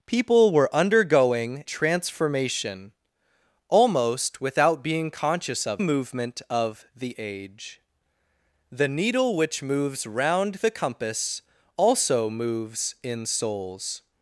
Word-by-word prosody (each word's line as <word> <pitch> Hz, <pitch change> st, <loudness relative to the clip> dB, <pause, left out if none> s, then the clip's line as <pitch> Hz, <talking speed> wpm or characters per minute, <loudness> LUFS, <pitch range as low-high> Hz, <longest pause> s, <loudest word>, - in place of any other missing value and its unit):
People 235 Hz, -2 st, +5 dB
were 145 Hz, -5 st, +4 dB
undergoing 145 Hz, -, +3 dB
transformation, 145 Hz, -, -2 dB, 0.8 s
almost 170 Hz, -, +3 dB
without 145 Hz, +4 st, +2 dB
being 160 Hz, 0 st, -2 dB
conscious 165 Hz, +5 st, -2 dB
of 210 Hz, -, -3 dB
movement 125 Hz, -7 st, -3 dB
of 115 Hz, -2 st, -3 dB
the 125 Hz, -1 st, -9 dB
age. 100 Hz, 0 st, -11 dB, 0.9 s
The 140 Hz, +3 st, 0 dB
needle 235 Hz, -, 0 dB
which 160 Hz, -2 st, -1 dB
moves 140 Hz, -2 st, -3 dB
round 175 Hz, -, 0 dB
the 225 Hz, +3 st, 0 dB
compass 110 Hz, -, -4 dB, 0.3 s
also 215 Hz, -, +3 dB
moves 115 Hz, 0 st, -4 dB
in 120 Hz, -3 st, -7 dB
souls. 95 Hz, -3 st, -4 dB
135 Hz, 100 wpm, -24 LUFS, 115-175 Hz, 0.9 s, People